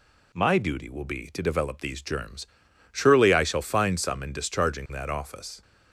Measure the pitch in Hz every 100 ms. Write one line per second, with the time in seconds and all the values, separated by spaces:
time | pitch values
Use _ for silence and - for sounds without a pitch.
0 | _ _ _ 85 117 190 90 67 62 67
1 | 69 67 58 - 82 80 73 69 73 67
2 | - 73 55 60 - _ _ _ _ -
3 | 139 139 107 82 78 78 - 107 104 90
4 | - 67 67 69 - - 85 69 69 67
5 | 69 73 69 - - - _ _ _